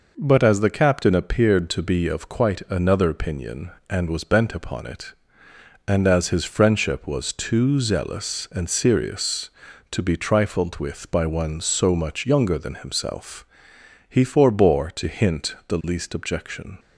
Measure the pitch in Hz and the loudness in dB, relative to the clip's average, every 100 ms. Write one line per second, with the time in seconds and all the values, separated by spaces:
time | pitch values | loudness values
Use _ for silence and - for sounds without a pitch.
0 | _ 311 147 135 123 101 107 - 151 135 | _ -8 2 4 6 4 0 2 0 4
1 | 107 92 - - 113 95 85 - 85 90 | 2 2 0 0 4 2 0 -6 -2 0
2 | 85 80 - - 113 92 - 92 90 95 | 0 -4 -8 -2 -2 -2 -4 0 2 4
3 | 87 76 - 73 58 64 87 - _ 95 | 2 0 -6 -6 -8 -10 -12 -16 _ -4
4 | 85 82 - 107 113 87 - 60 58 - | -2 -4 2 2 2 -4 -10 -10 -10 -14
5 | - _ _ _ - - - _ - 98 | -16 _ _ _ -20 -20 -20 _ 0 2
6 | 95 90 - 87 - - 107 107 - 67 | 6 4 2 -2 -2 2 4 4 -2 -4
7 | - 67 - - - 117 127 143 113 87 | -6 -6 -6 -8 -2 0 2 0 0 -2
8 | - - - - - - 85 - 123 98 | -2 -8 -8 -10 -8 -6 -4 0 4 2
9 | 52 - - - - _ - - _ - | 0 -6 -6 -6 -10 _ -20 -20 _ -4
10 | 90 82 - 107 104 - 87 - 73 - | -2 -2 2 2 2 -2 -4 -4 -8 -8
11 | - 87 80 80 80 78 - - 95 87 | -4 -2 0 -2 -4 -4 -4 0 2 2
12 | 78 - 123 143 107 76 - - 67 - | -2 -6 0 2 2 -2 -4 -12 -8 -6
13 | - - - - - _ - - - - | -6 -10 -14 -20 -20 _ -20 -20 -20 -20
14 | _ 127 127 147 135 104 95 71 80 - | _ 0 2 6 4 6 4 4 -2 -6
15 | 80 - 101 78 - - - 87 80 87 | -8 0 0 0 -6 -12 -6 -4 -4 -6
16 | - 82 - 80 - - - - _ | -6 -8 -6 -8 -8 -14 -14 -18 _